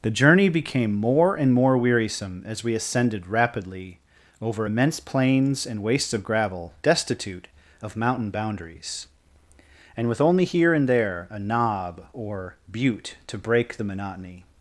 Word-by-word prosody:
The 110 - -1
journey 155 - +7
became 130 - -1
more 140 - +3
and 135 -4 +3
more 130 +1 +5
wearisome 110 -6 0
as 110 0 -8
we 115 -1 -1
ascended 110 -4 -1
rapidly 95 -5 -2 0.4
over 110 0 -3
immense 125 +9 +1
plains 135 +1 +1
and 110 -4 -8
wastes 120 +4 0
of 110 -4 -3
gravel 95 -6 -3
destitute 90 -3 0 0.4
of 105 +1 -11
mountain 120 -1 -1
boundaries, 105 -6 -7 0.9
and 115 +1 -2
with 115 +1 -2
only 175 +4 +5
here 170 -1 +3
and 145 -4 +2
there 100 -8 0
a 105 - -11
"knob" 100 -4 -2
or 100 -5 -10
"butte" 120 -2 -3
to - - -9
break 120 +4 0
the 115 - -6
monotony. 95 -3 -10
110 Hz, 150 wpm, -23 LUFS, 100-125 Hz, 0.9 s, journey